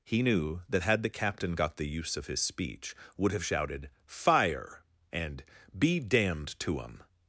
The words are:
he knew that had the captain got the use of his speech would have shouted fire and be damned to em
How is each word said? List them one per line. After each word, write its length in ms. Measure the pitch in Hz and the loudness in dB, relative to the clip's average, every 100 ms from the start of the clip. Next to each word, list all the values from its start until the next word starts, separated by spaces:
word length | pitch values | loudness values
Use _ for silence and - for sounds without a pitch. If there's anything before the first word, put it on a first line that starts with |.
he 200 | - 113 | 0 2
knew 380 | 127 101 78 87 90 | 4 4 2 -4 -2
that 140 | 95 | 0
had 200 | 98 110 | 2 2
the 80 | 110 | 0
captain 420 | - 104 - 90 | -2 -2 -2 -4
got 220 | 85 85 - | 0 -2 -2
the 120 | 76 | -4
use 280 | 78 82 - | -4 -4 -6
of 100 | 71 | -4
his 140 | 69 | -4
speech 540 | - - 76 50 - - - - | -4 -4 -6 -8 -14 -14 -18 0
would 160 | 101 | 0
have 120 | 98 | 0
shouted 460 | 85 78 73 71 71 _ _ | -2 -2 -2 -6 -10 _ _
fire 760 | - - 160 95 67 - - _ _ _ | 2 6 6 4 0 -8 -16 _ _ _
and 320 | 85 80 69 - - - 92 | -6 -6 -8 -14 -20 -16 0
be 220 | 160 175 | 2 2
damned 580 | 113 120 98 78 73 - | 2 2 2 0 -6 -6
to 200 | - 73 | -4 -4
em 240 | 58 55 - _ | -6 -16 -20 _